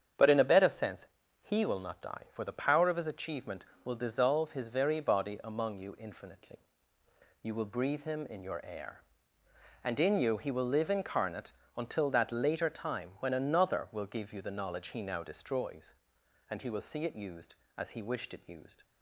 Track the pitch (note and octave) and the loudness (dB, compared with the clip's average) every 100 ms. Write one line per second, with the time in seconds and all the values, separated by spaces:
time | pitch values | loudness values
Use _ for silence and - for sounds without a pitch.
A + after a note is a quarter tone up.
0 | _ - C#3 C#3+ C3 F3 F#3 - A2+ F#2+ | _ 6 8 8 8 8 8 2 -4 -4
1 | - _ _ _ - G#3 F#3 G2 F#2 - | -16 _ _ _ -2 0 0 -2 -4 -8
2 | - - - - G2+ - - D3+ F3+ E3+ | -8 -10 -10 -8 -8 -2 4 6 4 2
3 | D#3+ D3+ - D3 A#2 F#2+ - - - A#2 | -4 -6 -6 -6 -6 -10 -10 -12 -6 -4
4 | A#2+ A2 B2+ D3+ D#3+ C#3 A2+ B2+ C#3+ D#3 | -2 2 4 4 0 -4 -4 0 0 0
5 | C#3+ G2+ G2 G#2 A2 A2 A2+ G2+ G2 - | 2 2 2 -6 -6 -4 -4 -4 -10 -10
6 | A2 - F#2 F2 - - _ _ _ _ | -12 -12 -16 -18 -20 -20 _ _ _ _
7 | _ _ _ _ A2+ A2 G#2 A#2+ C3+ C#3+ | _ _ _ _ -4 -2 -2 0 0 0
8 | D#3 D#3 D3+ G2+ F#2 F2 - E2 D2 - | -4 -6 -6 -8 -6 -6 -6 -10 -10 -14
9 | _ _ _ _ _ - - - B2 A#2 | _ _ _ _ _ -20 -20 -6 -2 2
10 | F3+ G3+ A#2 G#2+ C#3+ B2+ B2+ C#3+ D#3+ G3+ | 4 6 4 2 0 0 2 2 2 0
11 | F#3 - F#2 F2 - _ _ - A#2 - | 0 0 0 -2 -10 _ _ -8 -2 0
12 | C#3+ B2+ A2+ A#2+ C#3+ D#3+ E3 - D#3+ A2+ | 4 4 2 2 0 2 -2 -2 -4 -4
13 | E2+ F#2+ C3 B2+ C3+ E3 F#3 E2+ - A2 | -6 -6 -2 0 2 2 4 0 -2 -6
14 | G2+ A#2 G2+ G#2 G2 G2+ G2 F2+ - A#2+ | -4 -6 -6 -8 -6 -4 -4 -6 -6 -8
15 | G2 F2+ D2+ - - C3 A2+ E2 - _ | -4 -6 -6 -12 -4 -4 -4 -10 -18 _
16 | _ _ _ _ _ G#2 B2+ G#2+ - D3+ | _ _ _ _ _ -6 -4 -4 -4 -4
17 | D#3+ A2 G2+ E2+ - - _ - F#2+ A#2+ | -4 -4 -8 -8 -14 -20 _ -8 -8 -6
18 | G#2 A#2+ - - - E2 - - _ _ | -6 -6 -6 -12 -12 -16 -16 -20 _ _